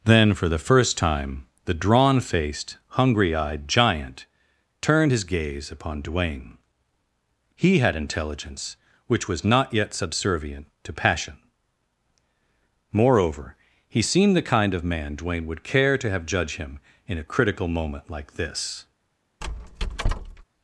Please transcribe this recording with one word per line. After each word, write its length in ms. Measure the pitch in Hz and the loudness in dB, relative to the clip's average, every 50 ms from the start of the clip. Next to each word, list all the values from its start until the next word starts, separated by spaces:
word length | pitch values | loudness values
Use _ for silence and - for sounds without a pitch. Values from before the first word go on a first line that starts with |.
| _ | _
Then 300 | 110 113 113 110 107 98 | 6 6 8 8 6 4
for 160 | - 98 85 | 2 0 0
the 160 | 82 82 - | 0 -2 2
first 320 | - 131 131 117 - - | 4 4 4 4 2 0
time 480 | - 95 82 76 71 69 69 69 67 - _ _ _ _ | 0 0 0 0 -2 -4 -6 -10 -12 -14 _ _ _ _
the 100 | - 87 | -6 -4
drawn 460 | 80 85 98 113 127 135 135 135 127 | -2 2 4 6 6 6 4 4 2
faced, 560 | - - - 85 76 76 73 - - - - _ _ _ - - | 0 0 -2 -2 -2 -2 -6 -8 -12 -12 -14 _ _ _ 0 2
hungry 360 | 127 131 113 104 98 85 80 | 2 2 4 2 2 2 2
eyed 320 | 78 76 73 78 73 73 | -2 -2 -4 -6 -8 -6
giant 580 | 76 - 117 120 113 87 76 69 62 65 - - _ _ _ _ _ _ _ _ _ _ _ | 0 2 4 4 4 2 -2 -6 -12 -16 -20 -20 _ _ _ _ _ _ _ _ _ _ _
turned 320 | - - 151 156 156 151 | 0 2 2 4 4 2
his 160 | 127 113 98 | 2 0 -2
gaze 460 | 85 92 82 78 73 69 71 73 - | -2 -4 -2 -2 -4 -6 -10 -10 -12
upon 320 | 80 - - 80 76 73 | -14 -10 -10 -8 -8 -6
Duane. 560 | 71 73 80 90 90 82 73 67 62 - - _ _ _ _ _ _ _ _ _ _ _ _ _ _ _ _ _ _ _ _ | -8 -4 -2 -2 -2 -2 -4 -8 -12 -18 -20 _ _ _ _ _ _ _ _ _ _ _ _ _ _ _ _ _ _ _ _
He 240 | _ - 180 196 | _ 4 4 4
had 160 | 160 123 95 78 | 6 4 2 0
intelligence 840 | 80 76 73 - - 78 78 73 71 - 73 69 - - - - _ _ _ _ _ _ | -2 -6 -4 -4 -6 -6 -6 -8 -10 -12 -14 -12 -12 -12 -14 -14 _ _ _ _ _ _
which 220 | - 120 104 - | -2 -2 -2 0
was 160 | - 90 82 - | -4 -6 -2 2
not 280 | 104 117 131 131 - | 2 2 2 2 0
yet 220 | 120 107 104 - - | -2 -2 -2 -2 -4
subservient 720 | - 98 85 - - - 104 90 80 76 73 69 71 71 _ _ _ | -8 -6 -6 -6 -2 -2 -2 -2 -2 -4 -8 -10 -12 -16 _ _ _
to 100 | _ - | _ -14
passion. 460 | 76 - - 104 85 - - - 80 _ _ _ _ _ _ _ _ _ _ _ _ _ _ _ _ _ _ _ _ _ _ _ _ _ _ _ _ _ _ _ | -12 0 0 2 2 0 -6 -12 -14 _ _ _ _ _ _ _ _ _ _ _ _ _ _ _ _ _ _ _ _ _ _ _ _ _ _ _ _ _ _ _
Moreover, 640 | - 101 117 135 131 107 90 82 73 71 69 - - _ _ _ _ _ _ | 2 4 6 6 6 6 4 2 0 -6 -12 -16 -18 _ _ _ _ _ _
he 140 | _ - 120 | _ 0 0
seemed 340 | 101 - - 170 196 208 185 | 0 2 4 4 4 6 4
the 60 | 170 | 2
kind 320 | - - 127 113 104 101 92 | 2 2 2 4 4 2 0
of 100 | 87 80 | 0 -2
man 300 | 87 85 80 76 73 73 | -2 -2 -2 -4 -6 -8
Duane 320 | 73 82 87 87 85 80 | -6 -4 -4 -4 -4 -4
would 160 | 80 82 78 | -6 -8 -10
care 360 | _ - - 135 135 139 139 | _ 0 0 2 2 2 0
to 120 | 131 - 110 | 0 -2 -2
have 160 | 95 95 85 | -4 -4 -4
judge 300 | 80 98 90 85 76 - | -2 -2 -2 -2 -4 -6
him 240 | - 80 69 69 69 _ _ _ _ _ | -10 -10 -12 -12 -18 _ _ _ _ _
in 120 | - 95 | -6 -6
a 120 | 80 78 - | -6 -6 -2
critical 380 | - - 123 104 87 - 90 | 0 0 2 2 0 -2 -4
moment 420 | 85 82 82 80 80 71 71 _ - | -2 -2 -2 -4 -4 -8 -10 _ -12
like 240 | 78 73 71 - _ | -12 -12 -12 -12 _
this. 520 | - 87 - - - - - - - - _ _ _ _ _ _ _ _ _ _ _ - - - - - - - - - - - - - - - - - - - - - _ _ _ | -8 -8 -6 -6 -8 -8 -8 -10 -14 -18 _ _ _ _ _ _ _ _ _ _ _ -10 -10 -10 -12 -14 -18 -8 -8 -8 -6 -6 -8 -8 -8 -8 -8 -10 -16 -18 -20 -20 _ _ _